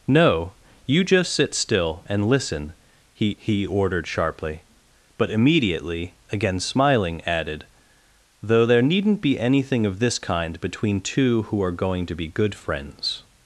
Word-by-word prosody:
"No. 125 Hz, -, +4 dB, 0.3 s
You 150 Hz, +8 st, +4 dB
just 185 Hz, -2 st, +3 dB
sit -, -, +1 dB
still 80 Hz, +2 st, 0 dB
and 100 Hz, +1 st, -1 dB
listen," 85 Hz, -, -1 dB, 0.4 s
he 105 Hz, -3 st, -2 dB
he 100 Hz, -3 st, -1 dB
ordered 95 Hz, -4 st, -1 dB
sharply; 80 Hz, 0 st, -4 dB, 0.5 s
but -, -, 0 dB
immediately 90 Hz, -, +1 dB
again 100 Hz, -4 st, -2 dB
smiling, 100 Hz, -, +2 dB
added, 80 Hz, -3 st, -3 dB, 0.8 s
"though 115 Hz, +2 st, +4 dB
there 120 Hz, 0 st, +5 dB
needn't 200 Hz, +7 st, +2 dB
be 135 Hz, -3 st, +2 dB
anything 130 Hz, 0 st, +1 dB
of 95 Hz, -2 st, -3 dB
this 120 Hz, -1 st, +2 dB
kind 85 Hz, -1 st, -4 dB
between 100 Hz, +1 st, -2 dB
two 120 Hz, 0 st, +1 dB
who 105 Hz, 0 st, -3 dB
are 90 Hz, -2 st, -1 dB
going 90 Hz, 0 st, -3 dB
to 85 Hz, -, -7 dB
be 80 Hz, -1 st, -7 dB
good 105 Hz, +5 st, -1 dB
friends. 70 Hz, -8 st, -5 dB
100 Hz, 145 wpm, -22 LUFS, 85-125 Hz, 0.8 s, there